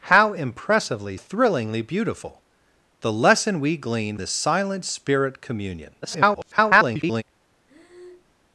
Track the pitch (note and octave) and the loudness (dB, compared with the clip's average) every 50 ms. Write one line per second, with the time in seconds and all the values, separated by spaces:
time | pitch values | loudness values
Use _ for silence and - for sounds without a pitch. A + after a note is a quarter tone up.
0 | - - F3+ G3+ A3 G#3+ G3+ F3+ C#3+ B2 A#2 - - - G#3 A3 - - B2+ G#2 | 4 6 6 6 6 4 0 -4 -6 -6 -8 -8 0 2 2 2 2 -2 -6 -6
1 | G2+ G2+ G2 F#2 - _ - G#3 C4 A#3 F3+ C3 A2 A2 A2 A2+ A2 - D#3+ G3+ | -6 -8 -10 -10 -12 _ 0 2 2 2 2 0 -2 -2 -4 -4 -4 -4 -4 -4
2 | A3+ D#3 G2+ - - E2+ - _ _ _ _ _ _ _ _ _ _ _ _ _ | -4 -4 -6 -8 -12 -16 -16 _ _ _ _ _ _ _ _ _ _ _ _ _
3 | - A#2 G#2+ A2 C3 F#3 A3 - - A3 G3 D#3 C3+ D3 E3+ D3+ C3 A#2+ A#2 A2+ | -4 -2 0 4 6 6 6 4 2 -4 -4 -2 -2 -2 -4 -4 -4 -4 -4 -2
4 | G#2+ G#2 G#2 G2+ F#2+ - - - - D3+ D#3+ F#3 G3+ G3 G3 F#3+ F3+ - - - | -2 -4 -6 -6 -8 -6 -6 -4 -2 0 0 0 -2 -4 -6 -8 -8 -10 -10 -8
5 | _ C#3+ C#3 C3+ C3+ C3 B2+ - - - A#2+ G#2 G2+ F#2+ F2+ D#2+ D2+ - _ _ | _ 0 0 2 0 -2 -4 -10 -10 -8 -6 -6 -6 -6 -8 -10 -12 -18 _ _
6 | - - - D#3+ F3 D#4 D#4 - - _ - - A3 G#3+ F#3+ G3+ F#3+ B2+ A2 C#3+ | -14 -12 0 2 2 2 2 -2 -8 _ 0 0 4 6 6 6 6 4 0 -2
7 | D3+ F3 A3 A2+ - _ _ _ _ _ _ _ _ _ C4+ D#4+ E4+ F4 F4 F4+ | -2 -2 -2 -2 -4 _ _ _ _ _ _ _ _ _ _ -20 _ _ -20 -20
8 | F4+ F4+ F4+ F4+ _ _ _ _ _ _ | -20 -20 -20 _ _ _ _ _ _ _